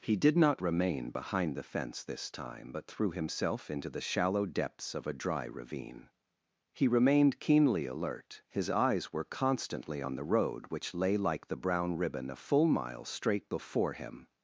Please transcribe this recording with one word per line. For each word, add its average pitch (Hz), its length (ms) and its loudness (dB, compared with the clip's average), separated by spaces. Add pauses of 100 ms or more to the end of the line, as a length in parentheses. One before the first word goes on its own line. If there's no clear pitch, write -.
He 107 140 2
did 143 200 4
not 151 280 4
remain 85 500 0
behind 73 460 -2
the 69 60 -6
fence - 420 -6
this - 260 -8
time 60 420 -12
but 78 160 -8
threw 104 240 -2
himself 85 600 -4
into 73 180 -4
the - 120 -6
shallow 101 440 0
depths - 480 -4
of 76 140 -6
a 76 60 -2
dry 71 320 -2
ravine. 60 680 -10 (600)
He - 160 0
remained 135 520 6
keenly 131 480 4
alert. 69 600 -6
His 95 220 -2
eyes 104 420 0
were 78 140 -4
constantly 78 760 -2
on 67 160 -4
the 71 80 -6
road, 78 440 0
which - 240 -6
lay 92 240 0
like 87 300 -2
the - 80 -4
brown 87 420 0
ribbon 67 320 -2
a 65 60 -8
full 151 320 2
mile 62 380 -2
straight - 440 -4
before 85 440 -2
him. 64 340 -12 (160)